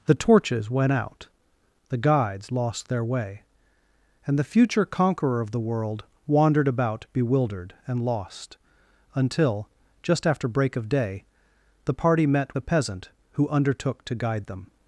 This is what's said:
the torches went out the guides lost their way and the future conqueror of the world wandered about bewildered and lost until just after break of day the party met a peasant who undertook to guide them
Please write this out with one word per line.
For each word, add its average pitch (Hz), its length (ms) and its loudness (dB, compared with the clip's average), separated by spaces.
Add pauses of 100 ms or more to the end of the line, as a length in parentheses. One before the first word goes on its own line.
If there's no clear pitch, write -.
the 151 100 6
torches 120 560 2
went 135 200 2
out 113 360 -6 (600)
the 131 80 -4
guides 117 540 0
lost 120 360 -4
their 120 160 -2
way 113 400 -6 (800)
and 143 140 0
the 147 40 0
future 214 420 2
conqueror 156 560 0
of 107 100 -6
the 120 80 -4
world 110 460 -4 (200)
wandered 147 420 4
about 117 460 -2
bewildered 117 640 -2 (100)
and 123 180 -4
lost 117 540 -8 (560)
until 127 560 0 (320)
just - 240 0
after 147 220 0
break 131 280 0
of 110 140 -6
day 104 360 -4 (600)
the 143 80 0
party 165 320 2
met 139 320 0
a 131 60 -2
peasant 113 480 -2 (220)
who 143 180 0
undertook 139 560 0
to - 80 -6
guide 113 320 -4
them 95 240 -14 (180)